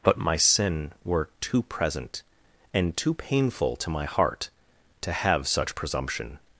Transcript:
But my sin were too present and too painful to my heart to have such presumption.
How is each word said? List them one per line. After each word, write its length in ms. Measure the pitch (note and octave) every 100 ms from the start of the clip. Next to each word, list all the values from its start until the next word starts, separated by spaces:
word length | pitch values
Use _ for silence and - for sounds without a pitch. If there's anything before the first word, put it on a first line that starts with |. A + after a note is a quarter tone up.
But 140 | - -
my 180 | E2
sin 580 | D#2+ - - G2+ D#2 D2+ -
were 240 | F#2 F2 D2+ _
too 220 | - B2+
present 600 | - - D#2+ D2 A#1+ - _ _ _ _ _
and 220 | G2+ F2
too 180 | - D#3
painful 640 | D#3+ - C#3 C3 - C2 A#1+
to 140 | -
my 160 | D#2 D2
heart 440 | - E2+ - - _ _ _ _ _
to 100 | -
have 360 | F2+ G2 D#2+ C2+
such 280 | - C2+
presumption. 640 | - D2 C#2 C2+ - A1+ - _